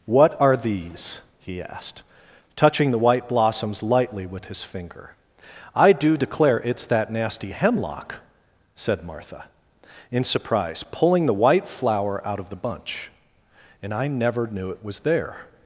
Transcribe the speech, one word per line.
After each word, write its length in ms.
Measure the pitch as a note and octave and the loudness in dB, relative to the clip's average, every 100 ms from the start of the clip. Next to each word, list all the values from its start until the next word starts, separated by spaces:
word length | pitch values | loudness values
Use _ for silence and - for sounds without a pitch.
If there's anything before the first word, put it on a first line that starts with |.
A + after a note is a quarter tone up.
'What 340 | - B2 D#3 - | 4 6 6 6
are 180 | C#3 B2+ | 4 4
these?' 640 | A2 G2 E2+ E2+ - - - _ | 0 -4 -6 -12 -14 -14 -18 _
he 220 | - F2+ | -10 -10
asked, 420 | - - - - _ - - - _ | -10 -12 -14 -14 _ -20 -20 -20 _
touching 360 | - D3+ - C#3+ | 2 2 4 0
the 60 | A#2 | 4
white 300 | A#2 B2 - | 4 2 0
blossoms 540 | A#2+ A2 A2 G#2+ G#2 | 2 2 2 -6 -4
lightly 420 | A2 B2 B2 G#2 | 2 2 2 -4
with 200 | F#2 F#2 | -8 -12
his 180 | - - | -12 -12
finger. 480 | - F#2+ E2+ - - _ _ _ - - - | -10 -12 -12 -16 -20 _ _ _ -20 -20 -6
'I 180 | - F3+ | 6 6
do 240 | F#3 D3+ D#3 | 6 4 2
declare 420 | C3 - D3 A2+ | 0 2 4 4
it's 260 | A#2 A#2 - | -2 -6 0
that 240 | A2+ G#2+ | 0 0
nasty 400 | A2+ A2 - G2 | -4 -4 -6 -10
hemlock!' 640 | F#2+ G3+ A#3+ E2+ D2 - - _ _ _ _ _ | 0 0 0 -4 -10 -14 -18 _ _ _ _ _
said 280 | - - F#2+ | -8 -4 -4
Martha, 420 | E2+ D2+ - D2 - _ _ _ - - - | -4 -14 -16 -18 -20 _ _ _ -20 -20 -6
in 120 | B2 | -2
surprise, 600 | B2+ - - A2 E2+ D#2+ - | -2 -2 0 -2 -2 -8 -12
pulling 340 | - E3 F3+ | 0 2 4
the 80 | D#3 | 2
white 340 | G2+ A#2+ F3+ - | 4 4 4 0
flower 580 | - B2 G#2+ G2+ G2 | -4 0 0 -2 -4
out 140 | G2+ G2+ | -6 -8
of 100 | F2+ | -10
the 60 | |
bunch; 560 | F#2 B2 E2 - - - _ _ _ _ _ - _ | -8 -8 -8 -10 -12 -14 _ _ _ _ _ -20 _
'and 120 | G2+ | -8
I 140 | G#2+ C#3 | -4 -2
never 400 | C3+ A#2+ A#2+ A2+ | 0 0 0 -4
knew 240 | G2+ F#2 | -4 -6
it 120 | F2 | -8
was 180 | G#2+ G2 | -10 -4
there. 440 | D3+ E3 D#2 - - _ | -2 0 -2 -12 -20 _